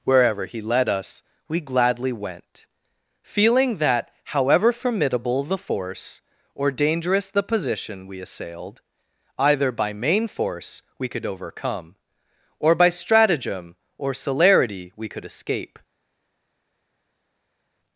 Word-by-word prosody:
Wherever 125 -6 +4
he 115 - -9
led 120 +4 +1
us 95 -1 -3 0.2
we 165 +2 -1
gladly 130 -3 +1
went, 105 -3 -11 0.6
feeling 235 +2 +3
that 125 -7 +1 0.2
however 145 - +3
formidable 140 - -1
the 185 +7 -2
force 95 - -4 0.3
or 140 0 0
dangerous 170 +8 +1
the 200 +1 0
position 110 - -2
we 95 -1 -11
assailed, 85 -2 -4 0.6
either 140 -1 +3
by 105 -3 -2
main 165 - +1
force 460 - -3 0.2
we 130 - -2
could 120 -2 -7
overcome, 95 -2 -6 0.6
or 160 +2 +5
by 175 +1 +7
stratagem 170 - +3 0.2
or 135 -1 -3
celerity 130 - +3
we 110 0 -7
could - - -10
escape. - - -4
135 Hz, 115 wpm, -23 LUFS, 110-180 Hz, 0.6 s, by